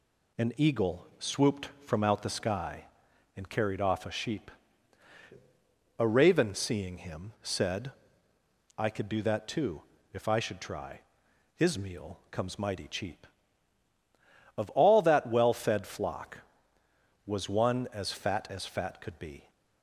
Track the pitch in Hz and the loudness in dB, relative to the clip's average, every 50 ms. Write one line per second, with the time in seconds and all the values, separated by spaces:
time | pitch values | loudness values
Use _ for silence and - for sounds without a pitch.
0 | _ _ _ _ _ _ _ - 117 120 - - 147 156 139 117 98 90 82 87 | _ _ _ _ _ _ _ -2 -2 0 2 2 2 2 4 2 0 0 0 -4
1 | - - - _ - - - - 139 143 139 - - - - - - - - 107 | -12 -20 -16 _ -8 -6 2 4 4 4 4 2 -12 -14 -14 -18 -2 -2 0 2
2 | 107 104 104 - - 107 - - - 113 104 92 85 78 76 82 - - _ _ | 4 2 2 2 0 -8 -8 -2 -2 -2 0 0 -2 -6 -8 -12 -16 -20 _ _
3 | _ _ _ _ _ _ _ 101 92 - - - 110 101 95 92 101 95 92 - | _ _ _ _ _ _ _ -12 -12 -6 -2 -2 0 0 0 0 0 0 0 0
4 | - 90 - - - 123 107 98 - - - _ _ _ _ _ _ _ _ _ | -4 -10 -8 -6 -4 -4 -4 -6 -8 -16 -20 _ _ _ _ _ _ _ _ _
5 | _ - - - - - - - _ _ _ _ _ _ _ _ _ _ _ - | _ -20 -20 -20 -20 -20 -20 -20 _ _ _ _ _ _ _ _ _ _ _ 0
6 | 117 113 107 131 147 180 190 151 123 104 92 - - - 123 104 98 90 90 87 | 2 4 6 8 8 8 8 6 2 0 -2 -4 -4 -2 -2 -2 -2 -6 -8 -10
7 | - 92 78 80 92 113 - _ - - - - 110 90 90 101 123 135 - _ | -12 -12 -12 -12 -12 -14 -16 _ -8 -6 0 0 0 0 0 -4 -6 -10 -14 _
8 | _ _ _ _ _ _ _ _ _ _ _ _ _ _ _ - 110 110 - - | _ _ _ _ _ _ _ _ _ _ _ _ _ _ _ -2 -2 -2 -2 -4
9 | 113 98 110 110 101 110 107 107 - - - 170 147 104 80 71 - _ _ _ | -6 -4 -4 0 2 2 0 0 -2 -6 -4 -2 -2 -2 -4 -8 -14 _ _ _
10 | _ _ - 95 - 110 107 117 113 - 104 90 - - 95 76 69 67 65 - | _ _ -16 -6 -2 0 0 0 0 -2 -8 -10 -10 -10 -10 -10 -10 -12 -14 -16
11 | _ _ _ _ _ _ _ _ _ _ _ _ 156 180 151 101 98 95 87 73 | _ _ _ _ _ _ _ _ _ _ _ _ 2 2 2 -2 -8 -8 -10 -10
12 | 65 80 90 - _ _ - - 98 90 - - 101 101 95 85 76 71 - - | -12 -14 -16 -18 _ _ -6 -6 -6 -4 -4 -4 -2 -2 -4 -4 -8 -12 -10 -10
13 | 110 87 76 _ - - _ _ _ _ _ _ _ _ _ _ _ _ _ _ | -8 -10 -12 _ -20 -20 _ _ _ _ _ _ _ _ _ _ _ _ _ _
14 | _ _ _ _ _ _ - - - - _ - 107 - - 131 151 196 220 220 | _ _ _ _ _ _ -20 -20 -20 -12 _ -6 -6 -2 2 6 6 8 8 8
15 | 175 170 151 139 - 117 113 120 117 120 113 - - 123 107 104 95 - - - | 6 6 4 4 4 2 4 4 6 6 4 2 0 0 0 0 -2 -6 -6 -4
16 | 101 87 76 - - - - - - _ _ _ _ _ _ _ _ _ _ _ | -4 -4 -4 -6 -10 -12 -14 -20 -20 _ _ _ _ _ _ _ _ _ _ _
17 | _ _ _ _ _ 101 104 98 - - 98 107 113 123 123 127 127 - - 104 | _ _ _ _ _ -4 -4 -4 -4 -2 2 2 2 4 2 0 -4 -6 -8 -8
18 | 95 - - - - 101 95 110 - - 101 92 - - - 110 87 90 - - | -8 -6 -8 -4 -2 -2 -2 -2 -4 -6 -10 -10 -10 -6 -6 -6 -6 -6 -10 -10
19 | - - - - 90 78 69 67 - _ _ _ _ _ _ _ | -12 -12 -12 -10 -12 -12 -12 -16 -20 _ _ _ _ _ _ _